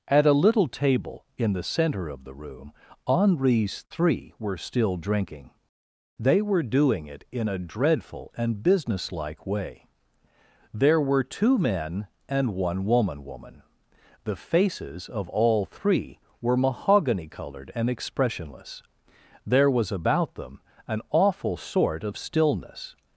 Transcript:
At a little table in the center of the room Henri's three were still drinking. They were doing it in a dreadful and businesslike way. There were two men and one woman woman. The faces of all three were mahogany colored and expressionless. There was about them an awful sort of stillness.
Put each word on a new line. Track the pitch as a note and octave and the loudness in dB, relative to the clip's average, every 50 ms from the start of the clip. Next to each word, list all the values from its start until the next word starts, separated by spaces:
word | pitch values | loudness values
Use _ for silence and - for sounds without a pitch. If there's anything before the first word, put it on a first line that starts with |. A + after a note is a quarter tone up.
| _ | _
At | - C#3 D3 C#3+ | 4 4 4 6
a | D3+ C#3+ | 6 4
little | C#3+ D#3 G#3+ A3+ A#3 F3+ | 6 4 4 4 4 0
table | C3 - - C#3+ C#3 C3 A2+ E2 C#2+ - - _ _ _ | 0 0 0 2 2 2 2 0 -6 -12 -12 _ _ _
in | - A#2 G#2+ G2 | 0 0 0 0
the | F2+ E2+ | 0 -4
center | - - - D#3+ D#3+ B2 G2 F2 D#2 | -4 -2 0 0 0 0 -2 -4 -6
of | C#2+ C2 C2 | -8 -8 -12
the | C2 C2+ | -14 -12
room | C#2 D2+ D2 C2+ B1+ C2+ D2 - _ - - - _ _ | -12 -12 -12 -12 -12 -14 -16 -18 _ -20 -20 -20 _ _
Henri's | - C3 D#3+ G3 G3+ F3+ C3+ C3+ C3 A#2+ A2+ G#2+ G2 - - - _ | 0 2 4 4 4 4 4 4 4 4 4 2 0 -4 -10 -16 _
three | - - E3+ E3+ A#2+ - - - _ _ | -2 0 2 2 2 0 -4 -14 _ _
were | A2+ G#2 F#2+ | -4 -4 -4
still | F2 - - - B2 A2+ G2+ F#2 | -4 -8 -4 0 2 2 2 0
drinking. | F2 D#2+ G2+ G#2 G#2 F#2+ - - C#2+ C#2 C2+ _ _ _ _ _ _ _ _ _ _ _ _ _ - | -2 -2 0 0 0 0 -2 -6 -16 -16 -18 _ _ _ _ _ _ _ _ _ _ _ _ _ -2
They | A2+ B2+ D#3 G3+ | 2 2 4 4
were | G#3+ G#3 G3+ F3 D3 | 2 0 0 -2 0
doing | A2 G#2+ C#3 D3+ C#3 A2 E2+ D2+ | 2 2 4 4 4 2 0 -4
it | D2 C#2+ D2 - _ | -10 -12 -14 -14 _
in | - B2 A2+ | -4 -2 -2
a | G#2+ G2 F#2 | -2 -2 -4
dreadful | F2+ E2 - G#2+ C3 D#3+ E3 B2 - - - C#2 C2+ - _ | -6 -8 -4 0 2 2 2 0 -2 -10 -12 -12 -12 -12 _
and | - A#2 A#2 A2+ G2+ A2 | -4 -2 -2 -2 0 2
businesslike | E3 G3 F#3 - - G#2 F#2 - - F#2 E2 D2+ D2+ D#2 _ - | 2 2 2 2 -2 -2 -2 -4 -6 -6 -6 -6 -6 -8 _ -6
way. | F#2 G2+ G#2 F#2 C#2+ B1 - _ _ _ _ _ _ _ _ _ _ _ _ _ _ _ _ _ _ - | -4 -4 -2 -4 -6 -10 -14 _ _ _ _ _ _ _ _ _ _ _ _ _ _ _ _ _ _ -2
There | A2 C3 D3 D#3+ D#3+ | 2 4 4 4 4
were | D3 C3+ C#3 C3+ C3 | 2 2 2 2 2
two | _ - - G#3 B3 C4+ | _ -2 0 2 4 4
men | A3+ E3 A#2+ G2 F2 D#2 D#2 E2+ G2 G#2 - _ _ _ | 4 2 2 0 0 -2 -4 -4 -6 -6 -8 _ _ _
and | - C#3 C#3 C3+ A#2+ F#2 | -4 -2 0 0 0 0
one | F#2 F#2 F2 F2 F#2+ F#2+ | 0 -2 0 0 -2 2
woman | G#2 A#2+ B2 A2 F2+ D2 D2 C2+ | 2 4 4 2 0 -2 -6 -10
woman. | C#2 C2 B1 A#1+ A#1+ B1+ D2 _ _ _ _ _ _ _ _ _ _ _ _ _ | -12 -12 -12 -14 -16 -18 -20 _ _ _ _ _ _ _ _ _ _ _ _ _
The | A2 G2 | -6 -6
faces | - - - - F3 G3+ G3 - - - C#2 D2 F2 - - | -6 -4 0 2 2 2 2 0 -6 -10 -10 -10 -12 -12 -6
of | - A2 F#2+ | -6 -6 -6
all | E2+ - G#2+ A2+ A#2 A2 G#2+ G2 | -2 0 2 2 4 2 2 -2
three | - - - - G3+ F#3+ A#2+ D2+ C2 - _ _ _ _ _ | -4 -10 -4 0 0 0 0 -2 -6 -14 _ _ _ _ _
were | A#2 A#2+ B2+ | -2 0 2
mahogany | B2 C3 C3+ B2+ - - - G3+ G#3 D#3+ C3 A2 F2+ D#2+ D#2 | 2 2 0 -2 -2 2 4 4 4 4 2 -2 -2 -4 -10
colored | - - E2+ D2 C#2 C#2 C#2 - - | -12 -10 -10 -10 -10 -12 -14 -8 -4
and | A#2 A2+ B2 | -2 -2 -2
expressionless. | B2 - - - _ - C3 A#2+ - - E2+ D2 C2+ - - - - - _ _ _ _ _ _ _ _ _ _ - - _ | -2 -4 -8 -10 _ -2 -2 -2 -2 -6 -10 -12 -12 -16 -16 -16 -18 -18 _ _ _ _ _ _ _ _ _ _ -20 -16 _
There | G#2 A#2+ C3+ C#3+ C#3+ | 2 4 4 4 4
was | B2+ B2 G#2+ - | 4 2 0 0
about | G#2 F2+ E2 A2+ C3+ E3+ E3+ - _ | -4 -2 0 0 2 2 0 -2 _
them | - C#2+ C2 C2+ - _ _ _ _ _ | -12 -12 -12 -14 -18 _ _ _ _ _
an | - A#2 A2 - _ | -6 -6 -6 -4 _
awful | - D#3+ F#3 G3+ F3+ - - G#2+ F2+ | 2 2 2 2 0 0 -4 -4 -4
sort | E2 - - - F#3+ D#3 F#2 D#2+ E2+ G#2+ | -4 -8 -2 0 2 2 2 0 -4 -6
of | G#2 G2+ - | -8 -8 -8
stillness. | - - - D#3+ D#3+ D3+ B2 F2 - - - - - - - _ _ _ _ | -14 -4 0 2 2 2 2 0 -4 -10 -16 -18 -18 -18 -20 _ _ _ _